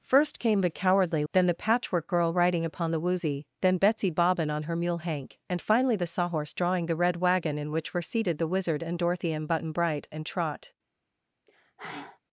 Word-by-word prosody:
First 285 +3 +3
came 215 -4 +2
the 180 -2 +1
Cowardly 180 -3 +2
Then 185 -1 +4
the 175 - +3
Patchwork 195 -4 0
Girl 170 -2 +1
riding 175 -1 +2
upon 165 0 -3
the 165 - 0
Woozy, 155 -5 -2
then 185 -1 +4
Betsy 200 +1 +3
Bobbin 170 -2 +1
on 150 0 -2
her 165 +2 -4
mule 170 0 -1
Hank, 155 -5 -6
and 180 -2 -2
finally 240 +2 +3
the 175 -4 -2
Sawhorse 170 -3 -2
drawing 175 -1 0
the 165 - 0
Red 175 +1 +1
Wagon, 180 -4 +1
in 150 0 -5
which 160 +1 -3
were 175 - 0
seated 175 -2 -1
the 165 - 0
Wizard 170 -3 -1
and 170 +1 -4
Dorothy 175 -1 -1
and 155 -1 -4
Button 160 -1 -1
Bright 160 -2 -1
and 155 0 -7
Trot. - - -4
175 Hz, 195 wpm, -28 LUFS, 160-185 Hz, -, Then